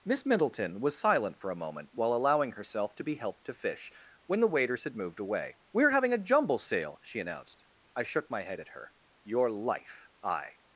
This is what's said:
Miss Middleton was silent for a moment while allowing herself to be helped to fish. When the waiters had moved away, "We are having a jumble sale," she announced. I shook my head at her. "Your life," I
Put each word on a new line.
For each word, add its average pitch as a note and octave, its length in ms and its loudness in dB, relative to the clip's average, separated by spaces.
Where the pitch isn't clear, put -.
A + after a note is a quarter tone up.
Miss C4 220 -2
Middleton A2+ 540 0
was D3 200 0
silent C3+ 380 2
for F#2+ 140 -4
a F2+ 40 -2
moment D#2 380 -8
while A#2 220 2
allowing C3+ 380 4
herself G#2 420 -4
to - 80 -8
be D3+ 120 -2
helped G#2+ 280 -6
to C3 100 -8
fish. - 380 -4
When G3 140 0
the A3+ 80 6
waiters B2+ 360 2
had C3 120 -6
moved F2+ 240 -6
away, F#2+ 380 -2
"We A3+ 100 6
are D4 80 6
having C4 200 2
a A#3+ 60 2
jumble G3+ 400 4
sale," D2+ 460 -2
she - 160 -8
announced. E2+ 480 -8
I B2 60 -2
shook D3 260 -2
my A2 140 -4
head F2+ 180 -8
at D#2+ 100 -14
her. - 240 -18
"Your A#2 280 2
life," - 580 -6
I E2+ 300 -4